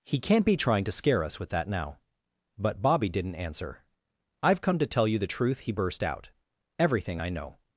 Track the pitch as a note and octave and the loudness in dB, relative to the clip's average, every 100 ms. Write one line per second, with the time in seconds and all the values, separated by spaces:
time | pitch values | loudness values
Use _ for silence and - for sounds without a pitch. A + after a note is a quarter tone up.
0 | - C#3 - A3+ G#3 G3 - G#2 G2+ - | -2 -4 2 4 4 2 4 2 2 0
1 | D3+ A2+ D2+ - E2 F2 D#2 F#2+ D2 C#2+ | 2 2 0 -6 -4 -2 0 -2 -4 -10
2 | _ _ _ _ _ - G#2 G#2+ C3 D#3+ | _ _ _ _ _ -2 -2 2 2 2
3 | G2+ F#2 F2+ E2 E2+ D2+ D2+ - _ _ | 2 -2 -4 -6 -6 -6 -8 -10 _ _
4 | _ _ _ _ D3+ F#3 - F3 D3 - | _ _ _ _ 0 2 0 0 0 2
5 | A2 A2 G2 - B2 C3 - G#2 F#2 - | 2 2 -2 -2 -2 -2 -4 -2 -2 -2
6 | F2 B1 - _ _ _ _ - E3 A#2 | -4 -6 -12 _ _ _ _ 0 2 2
7 | - E2 E2+ E2+ C#2+ - _ | -2 -6 -4 -6 -8 -16 _